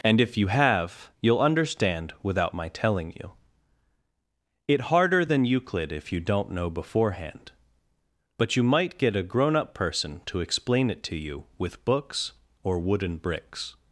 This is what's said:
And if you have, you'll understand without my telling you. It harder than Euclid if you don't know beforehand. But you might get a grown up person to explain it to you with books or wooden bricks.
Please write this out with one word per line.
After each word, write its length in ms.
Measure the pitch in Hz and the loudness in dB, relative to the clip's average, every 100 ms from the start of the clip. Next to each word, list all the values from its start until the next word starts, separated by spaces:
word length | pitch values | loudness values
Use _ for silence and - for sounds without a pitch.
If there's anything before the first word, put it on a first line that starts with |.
And 160 | 113 110 | 4 4
if 160 | 117 | 4
you 120 | - 98 | 2 2
have, 640 | 123 139 98 87 - - _ | 4 4 2 -2 -8 -20 _
you'll 180 | 113 117 | 2 4
understand 720 | 147 160 156 - 98 82 82 - | 4 2 0 0 0 0 -6 -6
without 320 | 101 92 85 | -2 0 0
my 160 | 90 82 | -2 -8
telling 440 | - 110 98 82 | -2 0 0 -4
you. 200 | - 92 - _ _ _ _ _ _ _ _ _ _ _ _ - | -12 -16 -16 _ _ _ _ _ _ _ _ _ _ _ _ 0
It 140 | 143 | 0
harder 440 | 117 170 180 185 | 4 4 4 2
than 200 | 170 143 | 2 2
Euclid 480 | 123 127 - 92 78 | 2 0 0 -4 -4
if 200 | 76 - | -6 -4
you 80 | 87 | -4
don't 300 | 87 101 - | 0 0 -2
know 200 | 90 87 | -4 -4
beforehand. 840 | 82 - 110 110 87 80 - - _ _ _ _ _ _ _ _ - | -6 -4 0 0 -2 -12 -14 -20 _ _ _ _ _ _ _ _ -4
But 200 | 117 127 | 0 2
you 60 | |
might 360 | 120 147 180 - | 4 2 0 0
get 180 | 123 101 | 0 0
a 60 | |
grown 340 | 92 117 147 156 | -2 0 2 0
up 180 | - | -2
person 460 | - 87 - 80 76 - | -4 -2 -2 -8 -10 -6
to 140 | 92 | -6
explain 500 | 82 - - 123 127 | -2 -4 0 0 0
it 120 | - | -2
to 120 | - 82 | -8 -8
you 300 | 76 71 - _ | -8 -10 -14 _
with 260 | 90 - | -6 -2
books 500 | - 139 - - - - _ _ | -2 -2 -2 -10 -10 -12 _ _
or 160 | 98 90 | -4 -2
wooden 400 | 90 101 95 82 | 0 -2 -2 -4
bricks. 560 | 90 80 _ - - - _ | -6 -6 _ -14 -14 -16 _